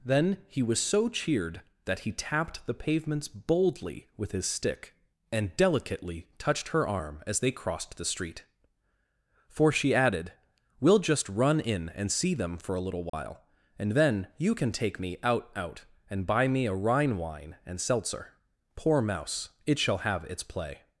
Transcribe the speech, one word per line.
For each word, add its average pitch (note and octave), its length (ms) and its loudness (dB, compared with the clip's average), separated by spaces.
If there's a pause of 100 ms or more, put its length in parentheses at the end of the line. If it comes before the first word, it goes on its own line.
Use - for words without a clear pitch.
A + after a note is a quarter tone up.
Then D3+ 440 2
he C3 160 -2
was A2+ 180 2
so G#3+ 280 2
cheered F2 520 -2 (240)
that F#2+ 140 -2
he A2 120 -4
tapped - 540 -4
the C3+ 80 -2
pavements D3+ 540 -2
boldly D#3 800 0 (100)
with G#2 140 -4
his F#2 140 -2
stick - 500 -4 (360)
and G#2 240 -2
delicately G#2 720 0 (100)
touched - 320 -2
her D#3+ 180 0
arm D#2 380 -4
as G#2+ 140 -2
they B2+ 120 2
crossed - 460 -6
the E2+ 80 -8
street. - 400 -6 (1040)
For D3+ 240 4
she C#3 240 2
added: G2+ 380 2 (460)
"We'll F#3+ 200 8
just D#3 300 0
run C3 300 4
in F#2 300 -2
and G2 220 -4
see F3+ 220 0
them F2 240 -4
for F#2 180 -4
a F#2 60 -2
little F2+ 220 -4
while, D#2 400 -8 (340)
and G#2 160 -2
then A#2 340 4 (100)
you G#3 180 0
can C3 160 0
take - 280 -2
me F2+ 240 -6
out A#2+ 320 0
out F2+ 300 -8 (240)
and F#2+ 180 -4
buy A#2 200 4
me C3 180 2
a G2+ 80 0
Rhine A#2 440 2
wine D#2+ 480 -8
and F2+ 140 -8
seltzer.... - 540 -4 (420)
Poor D3+ 260 2
Mouse, F#2+ 480 -4 (180)
it D3 100 2
shall G2 220 0
have F#2+ 260 -2
its - 180 -8
play!" D2+ 380 -8 (200)